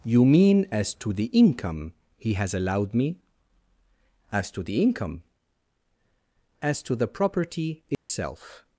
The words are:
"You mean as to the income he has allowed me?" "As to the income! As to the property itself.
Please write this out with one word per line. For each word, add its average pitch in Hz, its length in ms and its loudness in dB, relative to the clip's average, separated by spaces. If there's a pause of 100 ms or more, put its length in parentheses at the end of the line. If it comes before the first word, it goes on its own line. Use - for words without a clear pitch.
"You 120 220 4
mean 190 460 6
as 107 240 -2
to - 180 -6
the 101 120 -2
income 98 680 0 (240)
he 113 160 -4
has 98 220 -4
allowed 98 400 -2
me?" 143 240 -2 (1120)
"As 101 200 -4
to 95 120 -10
the 98 180 -2
income! 98 420 -2 (1400)
As 147 240 -2
to 127 120 -2
the 110 120 -2
property 170 840 -4
itself. - 760 -8 (160)